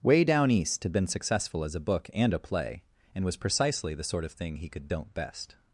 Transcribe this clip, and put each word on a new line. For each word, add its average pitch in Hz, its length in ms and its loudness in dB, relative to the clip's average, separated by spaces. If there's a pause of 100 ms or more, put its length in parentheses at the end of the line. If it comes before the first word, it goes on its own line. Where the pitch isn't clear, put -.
"Way 156 200 6
Down 147 260 4
East" 101 340 2
had 92 80 -2
been 95 160 0
successful - 560 -2
as 78 120 -6
a 85 40 -4
book 78 340 -2
and 110 200 2
a 82 60 0
play, 82 440 -4 (300)
and 95 100 -2
was 90 140 0
precisely 139 560 -2
the 76 100 -8
sort 101 220 -2
of 78 60 -8
thing 82 260 -6
he 78 120 -8
could 71 200 -12
don't 80 260 -6
best. - 420 -10 (180)